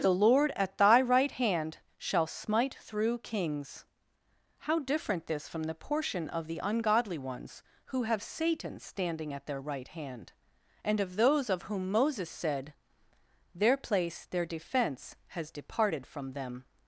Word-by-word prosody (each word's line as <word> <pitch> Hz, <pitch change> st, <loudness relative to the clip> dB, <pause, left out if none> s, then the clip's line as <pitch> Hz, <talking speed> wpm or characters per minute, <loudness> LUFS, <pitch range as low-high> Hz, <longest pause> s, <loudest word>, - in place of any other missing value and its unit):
The 190 Hz, -, +5 dB
Lord 245 Hz, +11 st, +6 dB
at 195 Hz, -1 st, -2 dB
thy 210 Hz, +4 st, +10 dB
right 260 Hz, +2 st, +4 dB
hand 170 Hz, -10 st, 0 dB, 0.2 s
shall 170 Hz, -4 st, +1 dB
smite 225 Hz, +10 st, 0 dB
through 225 Hz, +3 st, -1 dB
kings." 160 Hz, -11 st, -4 dB, 0.7 s
How 315 Hz, +2 st, +1 dB
different 265 Hz, -, -1 dB
this 155 Hz, -2 st, -3 dB
from 160 Hz, -1 st, -5 dB
the 160 Hz, 0 st, -3 dB
portion 205 Hz, -, -2 dB
of 165 Hz, +1 st, -4 dB
the 165 Hz, 0 st, -5 dB
ungodly 215 Hz, -3 st, +2 dB
ones 130 Hz, -2 st, -8 dB, 0.2 s
who 260 Hz, -2 st, -1 dB
have 225 Hz, -2 st, 0 dB
Satan 325 Hz, +4 st, -2 dB
standing 165 Hz, -5 st, -4 dB
at 140 Hz, 0 st, -8 dB
their 140 Hz, -2 st, -4 dB
right 135 Hz, -2 st, -6 dB
hand, 140 Hz, -8 st, -9 dB, 0.5 s
and 210 Hz, 0 st, +2 dB
of 185 Hz, -1 st, -3 dB
those 260 Hz, +2 st, +5 dB
of 185 Hz, -1 st, +1 dB
whom 190 Hz, -2 st, -3 dB
Moses 220 Hz, -, +2 dB
said,' 145 Hz, -2 st, -3 dB, 0.8 s
their 220 Hz, +9 st, +5 dB
place 180 Hz, -10 st, -1 dB
their 175 Hz, -1 st, -1 dB
defense 165 Hz, -, -2 dB
has 165 Hz, -2 st, -6 dB
departed 160 Hz, -, -1 dB
from 135 Hz, -3 st, -8 dB
them." 130 Hz, -2 st, -7 dB
185 Hz, 155 wpm, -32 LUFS, 155-230 Hz, 0.8 s, thy